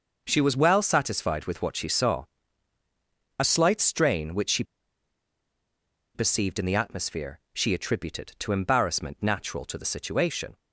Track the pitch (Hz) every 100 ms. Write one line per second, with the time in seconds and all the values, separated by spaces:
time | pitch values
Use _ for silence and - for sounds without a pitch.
0 | _ _ - 151 143 127 160 196 208 156
1 | 131 104 - 78 - 87 85 - 90 -
2 | 120 69 - _ _ _ _ _ _ _
3 | _ _ _ - 139 - 165 214 - -
4 | 156 87 78 90 104 - - _ _ _
5 | _ _ _ _ _ _ _ _ _ _
6 | _ - 113 - 98 90 92 101 113 90
7 | - 82 71 69 _ - - 90 - 113
8 | 82 - - - - 98 92 131 95 -
9 | 71 71 104 104 - - 65 78 - -
10 | - 90 165 - - - _